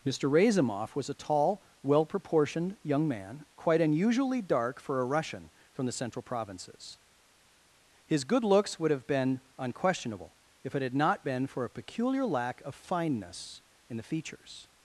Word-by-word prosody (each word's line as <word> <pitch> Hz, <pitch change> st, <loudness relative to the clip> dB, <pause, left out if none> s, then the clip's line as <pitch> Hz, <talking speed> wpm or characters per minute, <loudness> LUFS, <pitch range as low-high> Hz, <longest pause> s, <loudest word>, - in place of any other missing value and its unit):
Mister 135 Hz, +1 st, -1 dB
Razumov 150 Hz, -, +4 dB
was 140 Hz, -1 st, -3 dB
a -, -, -3 dB
tall, 150 Hz, +8 st, +1 dB, 0.2 s
well 145 Hz, +3 st, +5 dB
proportioned 165 Hz, +2 st, 0 dB
young 150 Hz, +1 st, +1 dB
man, 135 Hz, +3 st, -6 dB
quite 165 Hz, -1 st, +3 dB
unusually 235 Hz, -, +3 dB
dark 130 Hz, -, 0 dB
for 135 Hz, -3 st, -3 dB
a 125 Hz, -, +1 dB
Russian 125 Hz, -, -3 dB, 0.2 s
from 135 Hz, -, -4 dB
the 125 Hz, -, -2 dB
Central 125 Hz, 0 st, -6 dB
Provinces. 105 Hz, -7 st, -9 dB, 1.1 s
His 155 Hz, -4 st, +1 dB
good 250 Hz, -, +2 dB
looks 200 Hz, -1 st, +4 dB
would 160 Hz, -1 st, +1 dB
have 135 Hz, -6 st, 0 dB
been 130 Hz, -2 st, +1 dB, 0.2 s
unquestionable 120 Hz, -, -3 dB, 0.3 s
if 135 Hz, -, -9 dB
it 140 Hz, -, -1 dB
had 130 Hz, -1 st, -3 dB
not 155 Hz, +6 st, +3 dB
been 135 Hz, -2 st, -1 dB
for 135 Hz, -2 st, -5 dB
a 115 Hz, -, -7 dB
peculiar 260 Hz, -, -2 dB
lack 125 Hz, -, -2 dB
of 140 Hz, -, -11 dB
fineness 160 Hz, -, -4 dB, 0.3 s
in -, -, -9 dB
the 115 Hz, -, -7 dB
features. 160 Hz, +4 st, -9 dB
145 Hz, 160 wpm, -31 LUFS, 125-170 Hz, 1.1 s, well